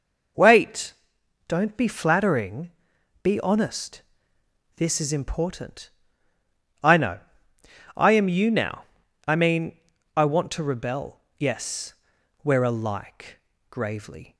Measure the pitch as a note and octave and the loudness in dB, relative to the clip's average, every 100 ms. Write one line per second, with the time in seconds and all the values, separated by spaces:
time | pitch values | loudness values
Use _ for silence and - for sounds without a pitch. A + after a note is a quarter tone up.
0 | _ _ _ - G3 A3+ - - - _ | _ _ _ 4 8 8 4 -8 -14 _
1 | _ _ _ _ - E3+ G#3 G#3+ A#3 - | _ _ _ _ -6 -2 -2 -2 -4 -2
2 | D#3+ F3 G#3 C3+ G2 A2 F3 _ _ _ | 2 2 2 0 -2 -10 -12 _ _ _
3 | _ _ F3+ G#3 F#3 G#3+ F#3 - - - | _ _ -2 -2 0 0 0 -6 -12 -18
4 | _ _ _ _ _ _ _ _ E3 - | _ _ _ _ _ _ _ _ -4 -2
5 | D3 D3 C3 - E3+ - - - - _ | -4 -4 -4 -4 -4 -6 -14 -16 -20 _
6 | _ _ _ _ _ _ _ _ D3 E3+ | _ _ _ _ _ _ _ _ 4 4
7 | A2+ E2+ _ _ _ _ _ - - - | 4 -6 _ _ _ _ _ -20 -18 0
8 | F3+ G#3+ G3 F3+ A3 G#3 G2 - - _ | 4 4 2 0 0 0 -2 -8 -18 _
9 | _ _ - D#3 E3+ E3 E3 - _ _ | _ _ -2 2 2 2 -4 -12 _ _
10 | _ - D3+ D#3 F3+ - D3 B2 B2 C3+ | _ 0 2 2 -2 -6 -4 -4 -4 -6
11 | - - _ _ C#3 A2+ - - - _ | -8 -16 _ _ -4 -4 -8 -10 -12 _
12 | _ _ _ _ D3 C3 B2 A#2 A2 G2+ | _ _ _ _ 0 2 0 -2 -4 -6
13 | - _ - - _ _ _ - G#2+ G#2+ | -10 _ -20 -20 _ _ _ -8 -6 -8
14 | - D#2 - | -12 -18 -20